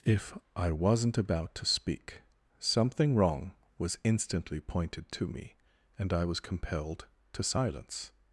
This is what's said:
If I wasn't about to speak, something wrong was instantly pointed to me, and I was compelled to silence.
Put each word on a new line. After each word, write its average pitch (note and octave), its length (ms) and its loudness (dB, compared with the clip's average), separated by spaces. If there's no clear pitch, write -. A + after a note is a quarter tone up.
If - 320 2
I F2 160 0
wasn't A2+ 480 4
about E2+ 360 -2
to - 100 -10
speak, - 560 -2
something B2+ 580 2
wrong F2 380 4
was - 260 -4
instantly G2 560 0
pointed D#2+ 520 -4
to - 160 -4
me, - 280 -10
and F#2+ 120 0
I F2 140 2
was F2 140 -2
compelled D#2+ 680 -4
to - 100 -6
silence. - 680 -4